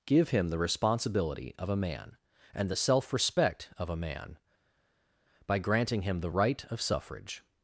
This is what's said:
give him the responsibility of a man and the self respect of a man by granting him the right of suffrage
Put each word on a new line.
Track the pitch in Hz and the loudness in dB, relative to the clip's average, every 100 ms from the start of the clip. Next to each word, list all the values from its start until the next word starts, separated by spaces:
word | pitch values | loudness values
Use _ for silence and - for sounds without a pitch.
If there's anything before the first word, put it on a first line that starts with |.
give | - 147 170 | 6 4 6
him | 113 87 | 2 2
the | 82 | 0
responsibility | 85 - 107 113 117 101 80 71 64 - | 0 2 0 0 0 0 0 -4 -10 -8
of | 92 | -2
a | |
man | 101 92 71 - - _ _ - | -2 -2 -4 -12 -20 _ _ -12
and | - 131 | -4 -2
the | |
self | - - 131 - | 0 2 2 2
respect | 127 - - 127 - - - | -2 0 2 2 0 -16 -8
of | 85 | -4
a | |
man | 82 82 69 - 80 _ _ _ _ _ _ _ _ _ _ - | -4 -4 -6 -10 -16 _ _ _ _ _ _ _ _ _ _ -2
by | 98 | 0
granting | 98 110 120 110 | 2 2 2 0
him | 92 90 | 0 -2
the | 87 | 0
right | 85 107 139 - | 2 2 0 -6
of | 120 | -8
suffrage | - 76 - 55 67 - _ _ | -2 -2 -4 -14 -12 -14 _ _